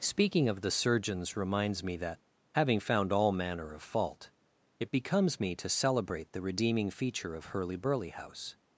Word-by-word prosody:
Speaking 185 - +4
of 95 -3 -3
the 100 - -1
surgeons 105 -6 +1
reminds 100 -1 0
me 90 -1 -3
that, 85 -1 -6 0.4
having 130 -8 +4
found 100 -2 +1
all 105 +1 +5
manner 90 -4 -3
of 75 0 -14
fault, - - -3 0.5
it - - -4
becomes 175 +6 +2
me 95 -5 -1
to - - -7
celebrate 120 -12 +1
the 95 - -7
redeeming 105 +3 +1
feature 95 -4 -4
of 80 - -11
Hurly 95 -2 -4
burly 130 +6 -1
House. - - -10
100 Hz, 170 wpm, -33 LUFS, 90-120 Hz, 0.5 s, all